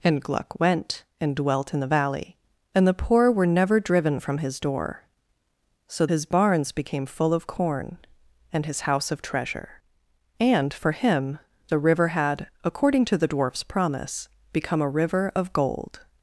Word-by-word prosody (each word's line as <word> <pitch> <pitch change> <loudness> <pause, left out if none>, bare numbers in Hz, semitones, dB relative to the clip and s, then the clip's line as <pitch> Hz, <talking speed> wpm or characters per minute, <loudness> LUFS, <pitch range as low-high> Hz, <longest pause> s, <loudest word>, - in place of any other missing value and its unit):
And 160 -6 +3
Gluck 140 0 -5
went, 170 0 +1 0.2
and 145 -4 -1
dwelt 140 -1 -1
in 145 - 0
the 135 - -2
valley, 145 +5 -1 0.4
and 190 -1 +6
the 185 - +4
poor 235 +4 +5
were 195 -6 +3
never 185 +5 +4
driven 175 -7 +2
from 140 +2 -4
his 135 -3 -4
door: 140 -1 -4 0.9
so 165 - 0
his 160 -2 0
barns 175 -7 +3
became 145 -1 -5
full 160 +4 0
of 170 0 -1
corn, 175 0 -4 0.6
and 155 -1 -2
his 150 -2 -4
house 140 -1 0
of 155 - -5
treasure. - - -6 0.6
And, 230 - +3
for 155 - -1
him, 150 - 0 0.3
the 155 - +2
river 165 +2 +4
had, 145 -3 -1
according 260 - +3
to 210 -2 +1
the 160 -1 +2
dwarf's 140 -4 -2
promise, 175 -9 -3 0.2
become 160 -1 0
a 145 - 0
River 165 +6 0
of 185 0 -2
Gold. 140 -3 -2
160 Hz, 165 wpm, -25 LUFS, 145-180 Hz, 0.9 s, and